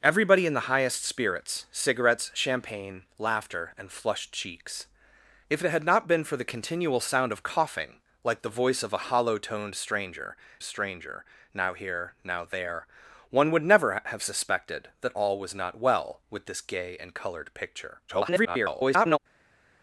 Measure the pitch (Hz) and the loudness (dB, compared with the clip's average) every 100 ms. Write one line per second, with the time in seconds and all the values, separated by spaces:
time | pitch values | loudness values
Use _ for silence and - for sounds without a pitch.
0 | 139 180 196 190 175 135 120 131 131 - | 4 4 6 6 6 0 2 2 2 0
1 | - - 110 87 - - - - 147 120 | -4 0 0 0 -6 -10 -8 -2 0 4
2 | 120 120 - - 143 127 - 104 98 95 | 4 4 -2 -4 0 -2 -4 -10 -10 -12
3 | - - 107 110 - 87 85 - 98 - | -18 -4 0 0 -2 -8 -8 -12 -14 -4
4 | 113 104 - - 98 85 - - - _ | -2 -2 -6 -8 -8 -10 -14 -14 -14 _
5 | _ - - - _ 151 170 160 156 202 | _ -20 -20 -20 _ 0 2 2 4 4
6 | 160 165 151 135 123 120 - 165 170 123 | 4 0 2 -4 -4 -6 -6 -2 2 2
7 | - 131 127 104 - - 156 - 71 - | 2 2 2 -2 -2 0 0 -2 -8 -10
8 | _ _ 117 117 117 107 127 127 110 98 | _ _ -2 -2 -4 2 2 2 0 -2
9 | - 123 120 107 - 107 104 - - 104 | 2 2 4 0 -2 -6 -6 -8 -4 -2
10 | 92 78 - - - - - - 98 90 | -4 -10 -14 -14 -20 -16 -12 -4 -4 -4
11 | 73 - - - _ 98 92 90 95 87 | -12 -14 -18 -20 _ -2 -2 -2 -6 -6
12 | 90 _ - 87 85 95 90 82 - - | -8 _ -6 -6 -4 -6 -4 -6 -10 -20
13 | - - _ 123 151 165 156 208 120 98 | -20 -20 _ 2 4 4 6 6 6 0
14 | - 110 - - - 95 - 78 - _ | -6 -8 -6 -6 0 -2 -2 -12 -12 _
15 | 123 104 101 98 95 101 90 113 127 104 | -6 0 0 0 -4 -6 -8 0 2 2
16 | - - _ 101 - - - 92 90 85 | 0 -12 _ -12 -8 -10 -6 -6 -6 -10
17 | 87 - 101 85 78 - - - - - | -14 -8 -8 -8 -12 -10 -10 -10 -14 -16
18 | - - 104 180 226 127 98 69 131 175 | -4 -2 2 2 2 2 0 2 2 4
19 | 170 151 _ _ _ _ _ _ | 4 2 _ _ _ _ _ _